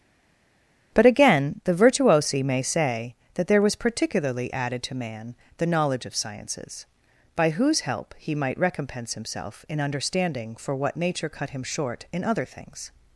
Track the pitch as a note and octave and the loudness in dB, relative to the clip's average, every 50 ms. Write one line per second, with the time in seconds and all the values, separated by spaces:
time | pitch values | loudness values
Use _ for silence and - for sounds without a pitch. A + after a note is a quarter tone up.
0 | _ _ _ _ _ _ _ _ _ _ _ _ _ _ _ _ _ _ _ - | _ _ _ _ _ _ _ _ _ _ _ _ _ _ _ _ _ _ _ 8
1 | A3 B3 A#3 - C#4+ B3+ F3+ C#3 C#3 D3 - - _ - F3 E3 A3 C4 - - | 8 8 8 8 6 8 6 6 2 -2 -4 -4 _ -2 2 6 6 6 6 6
2 | C4+ A3+ E3 D3+ D3 - - C#3 C3 C#3 C3 C3 C3 - - E3+ D#3 C3 A#2+ A2+ | 6 6 6 6 4 0 -2 -2 0 0 0 -2 -2 -2 0 0 0 0 -2 -4
3 | A#2 B2 - _ _ _ _ - F3+ - G#3 G#3 G3+ G#3 - _ - A#3+ A#3 - | -8 -10 -14 _ _ _ _ -6 2 4 4 4 4 2 0 _ -2 -4 0 0
4 | E4 D#4+ - G3 C#3+ C3+ A#2+ B2 B2 - - B2+ B2+ B2 B2 B2 - - C3 B2+ | -4 0 0 -2 0 0 -2 -4 -6 -4 -4 -4 -4 -4 -4 -6 -8 -8 -8 -8
5 | A#2+ A2 A2 G#2+ A2 A#2+ A#2+ _ _ _ _ - E3+ E3 E3+ D#3+ D3+ C#3 C3 A#2+ | -8 -8 -10 -12 -14 -14 -16 _ _ _ _ -2 0 0 2 2 2 2 0 -2
6 | - G2 - - - A2 G#2 G#2+ A2+ A2 - - - - - - - _ _ _ | -4 -6 -6 -6 -6 -6 -10 -12 -10 -10 -10 -12 -12 -14 -16 -18 -18 _ _ _
7 | _ _ _ _ _ _ _ - E3 D#3+ D3+ E3+ B3+ D4 D#4+ - - C#3+ A#2+ F2+ | _ _ _ _ _ _ _ 2 2 2 4 2 2 2 2 0 -2 -4 -6 -6
8 | C2 _ - - - - D3+ D3 C#3+ C3 - - E3+ F3+ - - C#3+ - - B2 | -6 _ -20 -12 -8 -6 -4 -2 -2 -4 0 0 -2 -2 0 -4 -10 -8 -8 -10
9 | A#2 - - G#2+ A2+ - - G2+ - F#2 - - - - D#3 D3+ C#3+ C#3+ C#3+ C#3 | -10 -8 -10 -10 -10 -10 -10 -10 -10 -10 -14 -16 -12 -8 -4 -4 -4 -2 -4 -4
10 | - - - F#3 F#3 F3 C#3+ B2 A2 A2+ A2+ - - - C#3 C3 C#3+ C#3 - D#3 | -4 -2 -2 0 -2 -2 -4 -6 -10 -10 -12 -10 -6 -6 -4 -2 -2 -2 -2 -2
11 | E3+ F3+ F3 - - D3+ - - D3+ - - C3 B2 - - - D3+ A#2+ A#2 - | -2 -2 -2 -4 -6 -8 -6 -8 -8 -8 -6 -8 -8 -6 -4 -4 -4 -4 -4 -8
12 | - - - F3 - G#3+ A3+ E3+ C3 - - F#2+ - - - - - - _ _ | -12 -8 -8 -4 -2 -2 -2 -2 -2 -6 -10 -18 -18 -18 -16 -16 -16 -16 _ _
13 | _ _ _ | _ _ _